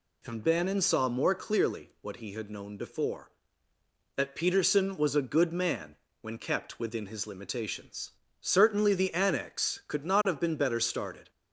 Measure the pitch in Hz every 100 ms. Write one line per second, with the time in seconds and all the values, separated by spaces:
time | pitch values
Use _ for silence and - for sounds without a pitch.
0 | _ _ - 113 131 165 185 196 185 151
1 | 131 123 160 190 - 208 143 90 78 _
2 | 104 98 107 104 104 104 101 101 113 -
3 | 143 85 - _ _ _ _ _ _ _
4 | _ - 139 - 170 185 - 202 196 185
5 | 147 147 131 151 170 170 180 113 76 76
6 | _ _ 110 113 - 143 - - 117 113
7 | 98 107 107 95 98 127 110 - - -
8 | - _ _ _ - 185 214 208 208 180
9 | 190 170 196 131 87 - - - - 147
10 | 147 196 202 160 170 143 139 117 - 127
11 | 98 80 - _ _